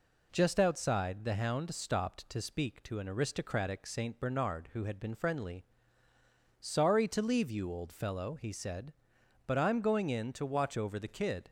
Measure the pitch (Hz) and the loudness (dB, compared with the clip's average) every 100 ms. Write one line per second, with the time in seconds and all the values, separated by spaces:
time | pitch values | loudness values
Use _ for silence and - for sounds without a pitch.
0 | _ _ _ - 175 - 185 151 - 110 | _ _ _ 4 4 6 4 4 2 2
1 | 92 98 110 104 117 123 170 - - 98 | 2 -2 -2 0 2 0 -4 -8 0 0
2 | 90 - - 117 - - 135 - - 110 | 0 -6 -8 -6 -4 -2 -2 -4 -6 -4
3 | 95 98 143 - - 117 95 98 - - | -2 0 0 -2 -2 0 0 -2 -6 -4
4 | 117 117 127 131 117 82 85 117 104 98 | -4 -4 -2 0 0 -2 -6 -4 -4 -4
5 | 110 113 170 156 92 90 - _ _ _ | -6 -2 -2 -2 -4 -8 -12 _ _ _
6 | _ _ _ _ _ _ - - 160 214 | _ _ _ _ _ _ -2 4 6 6
7 | 220 - 220 247 156 107 90 87 87 - | 4 0 2 2 2 0 -2 -4 -6 -4
8 | 107 92 95 156 113 98 101 90 131 - | -2 -2 -4 -4 -6 -6 -6 -6 -8 -16
9 | _ _ _ _ - 131 170 233 214 214 | _ _ _ _ -2 2 2 2 2 2
10 | 175 117 117 - 139 143 139 123 107 104 | 2 0 -2 -4 -2 0 0 0 -2 -2
11 | 101 - 202 92 - | -6 -2 -2 -2 -6